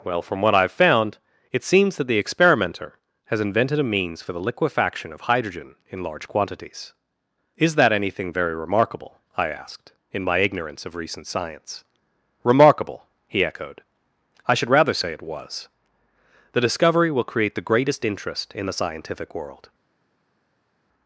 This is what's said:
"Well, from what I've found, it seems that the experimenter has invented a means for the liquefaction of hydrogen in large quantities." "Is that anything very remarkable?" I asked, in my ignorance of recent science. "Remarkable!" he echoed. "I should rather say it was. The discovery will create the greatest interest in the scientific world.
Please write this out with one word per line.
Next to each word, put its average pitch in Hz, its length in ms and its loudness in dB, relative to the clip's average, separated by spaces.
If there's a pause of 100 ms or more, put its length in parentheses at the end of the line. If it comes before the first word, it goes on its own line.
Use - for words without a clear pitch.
"Well, 87 200 -2
from 98 180 -4
what 104 140 4
I've 92 160 4
found, 117 480 2 (320)
it 127 120 -4
seems 196 340 2
that 135 100 -4
the 117 100 0
experimenter 101 800 2 (280)
has 113 140 -2
invented 110 400 0
a 131 120 -2
means 90 320 -4
for 92 100 -10
the 87 80 -8
liquefaction 95 720 -4
of 76 80 -18
hydrogen 87 540 -2 (140)
in 95 120 -10
large 78 260 -8
quantities." - 680 -4 (640)
"Is 156 180 0
that 123 160 6
anything 98 400 -2
very 85 220 -2
remarkable?" 82 680 -2 (160)
I 85 140 -2
asked, - 420 -16 (180)
in 98 140 -6
my 90 140 0
ignorance 90 480 -4
of 85 100 -12
recent 82 300 -10
science. - 580 -10 (600)
"Remarkable!" 131 640 6 (200)
he 98 160 0
echoed. 73 380 -8 (640)
"I 123 80 2
should 117 160 -2
rather 139 240 4
say 87 180 -6
it 76 100 -14
was. 78 460 -12 (840)
The 120 80 2
discovery 165 500 4
will 123 140 0
create 107 280 -2
the 90 140 -8
greatest 131 380 0
interest 92 500 -6
in 101 120 -6
the 92 120 -6
scientific 82 560 -8
world. 71 340 -12 (1400)